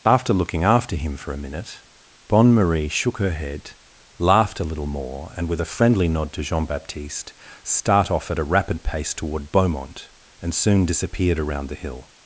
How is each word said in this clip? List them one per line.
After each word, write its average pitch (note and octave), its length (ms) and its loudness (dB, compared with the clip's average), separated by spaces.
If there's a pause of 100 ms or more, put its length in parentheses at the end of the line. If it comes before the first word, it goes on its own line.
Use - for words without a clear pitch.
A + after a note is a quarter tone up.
After A#2+ 280 4
looking F2 300 0
after G2+ 320 2
him D2+ 200 -4
for C#2 160 -10
a C#2 60 -6
minute, C#2+ 460 -10 (440)
Bonne A#2 260 8
Marie E2 340 4
shook - 300 -4
her G2 140 0
head, D2+ 400 -8 (460)
laughed G2 420 2
a F#2 40 -2
little D#2 240 -4
more, C#2 500 -8
and F2 100 -2
with D#2+ 140 -2
a E2 40 -2
friendly A#2 420 2
nod D#2 260 0
to - 80 -6
Jean D#2 240 -2
Baptiste, - 680 -8 (280)
start - 480 0
off E2+ 220 -2
at D#2+ 80 -2
a D#2+ 40 -2
rapid E2+ 380 0
pace - 320 -4
toward D2+ 380 -6
Beaumont, D#2 580 0 (320)
and E2+ 140 -6
soon G2 320 4
disappeared F2 500 0
around D2 320 -4
the - 60 -8
hill. B1+ 360 -12 (140)